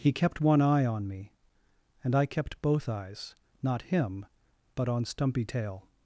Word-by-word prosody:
He 145 - +5
kept 175 +4 0
one 155 -1 +7
eye 145 0 +5
on 110 -5 -1
me, 95 +1 -11 0.7
and 125 +1 +1
I 140 +1 +5
kept 155 +2 -5
both 150 -3 +2
eyes, 100 -2 -8 0.3
not 130 -3 -1
him, 105 - -1 0.5
but 125 -1 -2
on 120 -1 0
stumpy 130 0 -1
tail. 105 -5 -6
125 Hz, 170 wpm, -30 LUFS, 105-145 Hz, 0.7 s, one